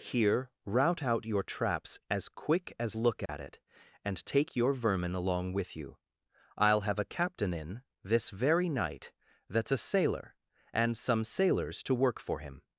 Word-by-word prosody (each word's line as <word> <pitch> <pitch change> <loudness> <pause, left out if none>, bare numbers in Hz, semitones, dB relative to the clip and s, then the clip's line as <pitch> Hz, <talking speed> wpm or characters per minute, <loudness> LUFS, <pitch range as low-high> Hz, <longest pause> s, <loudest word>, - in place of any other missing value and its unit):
Here, 120 +2 +2 0.2
rout 135 - +2
out 115 -3 0
your 100 -3 0
traps - - -2
as - - 0
quick 170 +4 -1
as 115 -2 -1
look 115 +1 +1
at 75 -1 -6
it, 70 - -13 0.4
and 100 -2 -4
take 145 +2 +1
your 125 +3 +4
vermin 95 -9 0
along 90 0 -1
with 95 -1 -3
you. - - -10 0.6
I'll 105 0 +5
have 105 0 -2
a 105 - -2
captain 175 - -1
in, 85 +8 -7 0.2
this 115 +4 +2
very 155 - +2
night, 135 - -3 0.4
that's 115 +5 0
a 135 - +4
sailor, - - +1 0.4
and 115 +1 +2
some 110 -1 +1
sailors 190 +8 +2
to 130 - +2
work 125 -1 +2
for - - -4
him." 70 -3 -13
115 Hz, 170 wpm, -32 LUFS, 100-130 Hz, 0.6 s, I'll